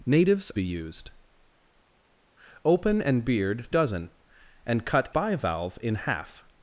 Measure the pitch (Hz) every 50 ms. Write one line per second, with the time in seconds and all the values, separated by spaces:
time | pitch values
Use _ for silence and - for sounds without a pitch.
0 | - 120 139 160 185 190 202 196 190 - - 104 92 90 87 85 80 80 80 -
1 | - - - - _ _ _ _ _ _ _ _ _ _ _ _ _ _ _ _
2 | _ _ _ _ _ _ _ _ - - - - _ 151 175 180 - 214 208 214
3 | - 143 131 120 117 131 123 104 98 98 104 120 117 - - 165 160 120 101 87
4 | 85 85 _ _ _ _ _ - - - - - - 117 117 117 117 - - 139
5 | - - - 156 190 220 202 143 - 87 82 80 87 90 - - - 113 110 98
6 | - 147 117 78 - - - - _ - _ _